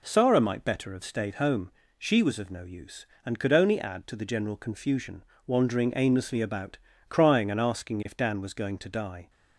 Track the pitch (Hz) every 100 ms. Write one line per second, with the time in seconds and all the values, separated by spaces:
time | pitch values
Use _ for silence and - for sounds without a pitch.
0 | - 208 254 196 107 92 - 101 - 95
1 | - - 104 - 147 120 92 _ _ _
2 | - 226 180 107 90 90 90 90 - -
3 | - _ - 113 131 151 196 214 101 92
4 | - 107 104 113 107 104 120 107 139 135
5 | 107 87 _ _ - 123 127 120 120 123
6 | 131 127 - 120 107 107 95 - _ _
7 | _ - 156 127 104 104 120 113 - 107
8 | - - 120 101 98 - 101 98 95 110
9 | 101 90 85 _ _